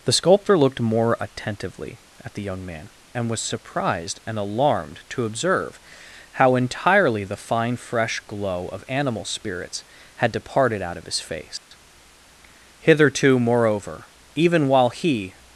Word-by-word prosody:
The 130 - +1
sculptor 195 - +6
looked 135 -4 +2
more 115 0 +2
attentively 105 0 -9 0.3
at - - -14
the 105 - -9
young 95 -2 -8
man, 80 -4 -13 0.2
and 120 -1 -4
was 115 -1 -3
surprised - - -4
and 110 -1 -6
alarmed 100 - -1
to 125 - -4
observe 110 +1 -2 0.5
how 130 -1 +5
entirely 125 - +3
the 100 +1 -7
fine, 115 +3 -2
fresh 115 0 -3
glow 95 -4 -6
of 95 - -12
animal 130 -5 -3
spirits - - -7 0.3
had - - +1
departed 125 -7 0
out 85 -1 -7
of 80 - -15
his - - -2
face. - - -11 1.0
Hitherto, 140 -4 +6
moreover, 115 -4 0 0.3
even 165 -1 +3
while 130 -2 +5
he 115 - -2
115 Hz, 140 wpm, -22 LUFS, 105-135 Hz, 1.0 s, sculptor